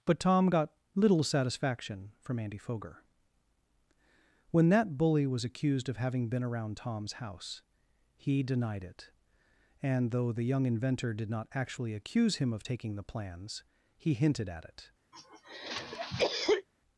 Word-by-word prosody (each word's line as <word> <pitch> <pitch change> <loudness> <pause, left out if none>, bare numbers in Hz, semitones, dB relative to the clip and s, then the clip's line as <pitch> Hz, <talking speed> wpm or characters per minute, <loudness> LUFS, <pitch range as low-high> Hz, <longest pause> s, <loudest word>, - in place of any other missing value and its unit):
But 170 -3 +4
Tom 185 0 +6
got 160 -3 +3 0.3
little 195 -6 +6
satisfaction 125 -7 -1
from 125 -2 -5
Andy 105 -1 -7
Foger. 110 0 -9 1.5
When 165 0 +7
that 205 - +5
bully 155 -2 +4
was 125 -2 -1
accused 135 +1 -1
of 130 -5 -4
having 125 0 -1
been 125 +2 -2
around 115 -4 -4
Tom's 105 -3 -6
house 100 -8 -10 0.6
he 140 -1 +1
denied 120 -7 -2
it, 90 - -16 0.7
and 130 -4 +1
though 125 -1 +1
the 120 +1 -2
young 135 +2 +2
inventor 125 0 0
did 110 0 -6
not 110 -1 -4
actually 125 -4 -4
accuse 215 - +2
him 130 -5 0
of 105 -2 -7
taking 115 -3 -5
the 100 - -9
plans, 95 0 -9 0.3
he 160 -2 0
hinted 135 -8 +2
at 80 -2 -11
it. - - -18
125 Hz, 140 wpm, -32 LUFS, 110-140 Hz, 1.5 s, When